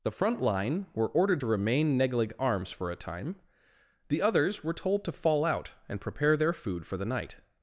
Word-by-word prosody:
The - - -1
front 220 +5 0
line 125 - 0
were 110 0 +1
ordered 180 - +3
to 130 - -4
remain 120 +7 +2
neglig 120 -4 +1
arms 105 -9 0
for 90 -1 -5
a 85 - -5
time; 135 - -7 0.7
the - - 0
others 210 -4 +3
were 165 +1 -1
told 200 +4 -1
to 170 - -3
fall 155 -1 +2
out - - -1
and - - -5
prepare 150 +2 +2
their 155 +2 +3
food 90 - -5
for 95 - -6
the 100 - -4
night. 125 +2 -4
135 Hz, 205 wpm, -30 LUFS, 110-170 Hz, 0.7 s, ordered